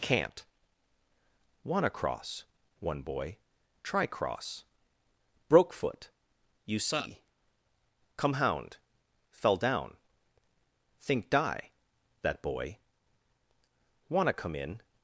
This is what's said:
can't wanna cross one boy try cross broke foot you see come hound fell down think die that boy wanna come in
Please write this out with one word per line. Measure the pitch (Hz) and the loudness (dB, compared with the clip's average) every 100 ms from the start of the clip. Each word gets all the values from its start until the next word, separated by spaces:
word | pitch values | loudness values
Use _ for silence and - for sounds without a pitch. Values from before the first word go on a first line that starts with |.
can't | - 120 64 - - _ _ _ _ _ _ _ _ _ _ _ | 2 0 0 -10 -20 _ _ _ _ _ _ _ _ _ _ _
wanna | 127 185 135 | -4 0 0
cross | - 69 60 - - - _ _ _ | 0 -2 -2 -6 -12 -14 _ _ _
one | 85 73 | -4 -4
boy | 67 67 71 104 _ _ _ _ | -4 -4 -6 -10 _ _ _ _
try | - 202 - | -4 -2 -2
cross | - 64 - - - - _ _ _ _ _ _ _ _ | -2 -4 -4 -10 -12 -16 _ _ _ _ _ _ _ _
broke | 160 175 | 6 6
foot | - - - - _ _ _ _ _ | -4 -6 -6 -20 _ _ _ _ _
you | - 107 | -6 -4
see | - 151 113 - _ _ _ _ _ _ _ _ _ - | -2 -2 -4 -14 _ _ _ _ _ _ _ _ _ 0
come | 143 | 0
hound | 139 131 76 - - _ _ _ _ _ | 4 2 0 -6 -18 _ _ _ _ _
fell | - 113 95 | 2 4 4
down | 117 113 62 - _ _ _ _ _ _ _ _ _ _ | 2 0 -4 -14 _ _ _ _ _ _ _ _ _ _
think | - 131 - | 0 0 2
die | 139 147 - - _ _ _ _ _ | 2 2 -4 -10 _ _ _ _ _
that | 85 - | -2 -2
boy | 76 64 67 107 _ _ _ _ _ _ _ _ _ _ _ _ _ | -4 -4 -6 -10 _ _ _ _ _ _ _ _ _ _ _ _ _
wanna | 170 165 | 2 2
come | - 90 | 0 -4
in | 76 71 104 _ _ | -4 -6 -8 _ _